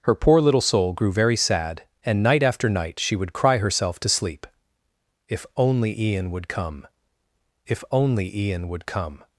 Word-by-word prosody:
Her 115 - +4
poor 155 +6 +6
little 145 -4 +4
soul 90 -5 +2
grew 100 +1 -1
very 115 +4 +3
sad 80 -6 0 0.2
and 105 -2 0
night 145 +6 +4
after 125 -2 +2
night 85 -4 -4
she 110 - 0
would 95 -3 -6
cry 130 -2 +4
herself 100 -4 -1
to - - -4
sleep; - - 0 0.8
"If - - -6
only 125 -4 +2
Ian 100 -4 -2
would 90 0 -9
come 80 -7 -7 0.8
If - - -5
only 125 -8 0
Ian 95 -4 -4
would 90 0 -9
come." 80 -9 -7
100 Hz, 175 wpm, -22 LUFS, 90-120 Hz, 0.8 s, poor